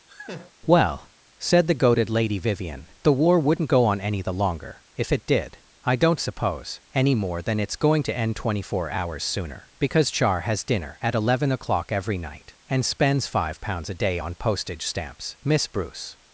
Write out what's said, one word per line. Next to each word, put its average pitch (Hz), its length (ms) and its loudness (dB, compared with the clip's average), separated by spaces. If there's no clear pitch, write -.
"Well," 113 440 2
said 175 280 4
the 165 80 2
goaded 120 340 4
Lady 110 300 0
Vivian, 85 480 -4
"the 151 100 4
war 165 260 4
wouldn't 156 300 2
go 127 160 4
on 101 160 2
any 101 220 -2
the 92 100 -2
longer 90 500 -2
if - 160 -2
it 135 140 -2
did, - 320 0
I 127 100 2
don't 165 240 2
suppose - 640 -4
any 135 200 4
more 90 280 0
than 107 180 -2
it's - 160 -4
going 151 280 2
to - 120 -4
end 113 180 0
twenty 101 280 -2
four 87 280 -2
hours 87 340 -4
sooner - 540 -6
because 147 320 2
Char 98 300 2
has 104 240 -2
dinner 87 380 -2
at 120 140 0
eleven 127 340 2
o'clock 101 400 -2
every 101 260 -2
night 78 380 -10
and 131 140 2
spends 139 420 0
five 80 340 -2
pounds 87 280 -4
a 98 60 -6
day 87 260 0
on 82 160 -6
postage 92 500 -4
stamps." - 580 -8
Miss 147 240 0
Bruce - 520 -8